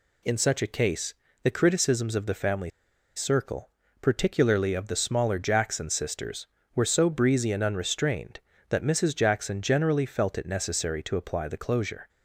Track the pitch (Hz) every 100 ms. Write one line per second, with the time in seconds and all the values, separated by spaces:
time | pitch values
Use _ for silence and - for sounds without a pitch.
0 | _ _ - 117 139 - 107 - 113 80
1 | - - _ _ 131 - 170 180 - 120
2 | 117 110 104 95 101 98 87 _ _ _
3 | _ - - 135 - 64 - _ _ _
4 | - 123 - - 123 104 98 92 98 90
5 | - 120 117 95 98 107 107 - 78 -
6 | 76 - 58 - - _ _ - 117 -
7 | 170 151 123 135 117 101 107 98 90 -
8 | 151 98 55 - _ _ _ 98 127 160
9 | 165 - 110 104 - 101 98 135 160 147
10 | 135 - 98 - - 87 - - 82 78
11 | - 92 - 87 76 - - 120 107 -
12 | - _